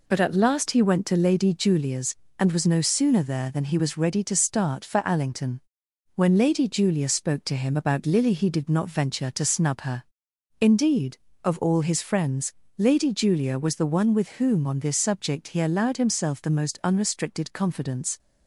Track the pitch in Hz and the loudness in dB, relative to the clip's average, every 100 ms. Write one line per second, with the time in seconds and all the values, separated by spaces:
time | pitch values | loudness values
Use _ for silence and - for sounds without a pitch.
0 | _ 190 185 180 233 285 - 254 196 180 | _ 0 2 2 2 2 0 2 4 2
1 | 196 180 180 180 196 175 202 175 139 127 | 2 2 2 2 2 0 0 2 0 -4
2 | 127 - - - 190 170 170 165 156 - | -6 -10 -18 0 0 2 2 2 0 0
3 | 285 233 131 131 131 143 143 165 160 156 | 2 2 0 -4 -4 -4 -2 -2 -2 0
4 | 165 - 180 185 - 226 175 131 - 208 | -2 -2 -2 -2 0 0 -2 -4 -4 -4
5 | 190 170 135 127 131 127 _ _ _ _ | 0 -2 -2 -4 -6 -6 _ _ _ _
6 | _ - 180 185 262 311 247 - 196 156 | _ 0 4 4 4 2 0 2 2 2
7 | 139 - 170 143 - 139 131 143 147 139 | -2 -2 -2 -2 -2 -4 -2 -2 0 0
8 | 147 196 247 175 196 156 143 156 165 156 | 2 2 2 2 0 -2 0 0 0 -2
9 | 139 - 131 - 151 - 160 135 135 127 | -2 -4 -6 -4 -4 0 0 -2 -6 -8
10 | _ _ _ _ _ _ 220 214 302 262 | _ _ _ _ _ _ 4 4 4 0
11 | 135 - _ - 185 170 165 165 160 165 | -2 -8 _ -6 -4 -2 0 0 0 -2
12 | - 202 147 135 - - - - 214 294 | -2 -2 0 -2 -6 -12 -20 0 2 2
13 | 302 208 214 170 131 131 156 - 156 165 | 0 0 0 2 0 -2 -2 -2 -2 2
14 | 220 214 202 - 254 196 139 135 147 143 | 2 2 -2 -2 0 2 0 -2 -2 -2
15 | - 202 - 147 - 175 160 180 233 262 | -2 -2 -4 -6 -4 -2 0 0 -2 0
16 | 240 - 160 143 160 151 151 - 180 190 | -2 0 -2 -2 -2 -2 -2 -4 0 0
17 | 208 - 156 - 156 - 190 160 135 127 | 0 -4 -6 -4 -8 -2 -4 -2 -6 -6
18 | 123 - _ _ | -6 -10 _ _